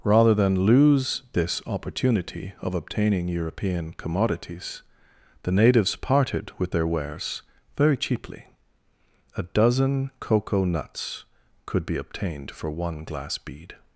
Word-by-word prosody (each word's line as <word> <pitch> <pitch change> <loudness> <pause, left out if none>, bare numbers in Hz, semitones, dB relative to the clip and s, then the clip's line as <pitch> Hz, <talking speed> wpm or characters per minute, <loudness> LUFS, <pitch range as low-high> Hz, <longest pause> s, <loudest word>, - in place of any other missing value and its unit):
Rather 110 +2 +7
than 95 -3 +3
lose 135 +6 +5
this 85 0 0
opportunity 100 -5 -2
of 95 - -4
obtaining 95 +1 0
European 85 0 -3
commodities, 90 -1 -3 0.6
the 90 - -2
natives 110 +1 +5
parted 130 -7 0
with 90 -1 -2
their 85 -2 0
wares 75 -3 -3 0.4
very 145 -1 +5
cheaply; - - -4 0.9
a - - -2
dozen 135 +8 +2
cocoa 105 -3 +1
nuts 85 -4 -4 0.4
could - - -2
be - - -3
obtained 80 -9 -6
for 80 - -7
one 80 0 -5
glass - - -5
bead. 75 +7 -14
95 Hz, 120 wpm, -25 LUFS, 85-115 Hz, 0.9 s, Rather